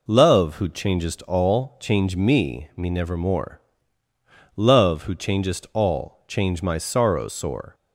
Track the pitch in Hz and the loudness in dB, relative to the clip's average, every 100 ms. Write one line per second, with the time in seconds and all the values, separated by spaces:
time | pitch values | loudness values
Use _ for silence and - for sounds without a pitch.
0 | - 110 165 117 82 - 90 - 104 90 | 2 4 6 6 2 -4 -6 -4 -2 -2
1 | 82 - - 90 90 110 131 _ - 101 | -2 -8 -4 0 2 0 -4 _ -2 0
2 | 95 90 101 143 73 60 76 - 87 87 | 0 0 2 2 0 -6 -14 -8 -4 -4
3 | 85 87 90 90 - - _ _ _ _ | -4 -4 -2 -2 -6 -16 _ _ _ _
4 | _ _ _ _ _ - 110 131 92 76 | _ _ _ _ _ 0 4 6 4 0
5 | - 87 - 98 95 87 - 110 101 73 | -6 -6 -2 -2 -2 -6 -6 -2 -2 -2
6 | - _ _ - 95 87 92 80 - 127 | -8 _ _ -2 -2 -2 -4 -4 -4 0
7 | 117 78 52 - 78 62 - _ _ | 0 0 -4 -8 -8 -8 -12 _ _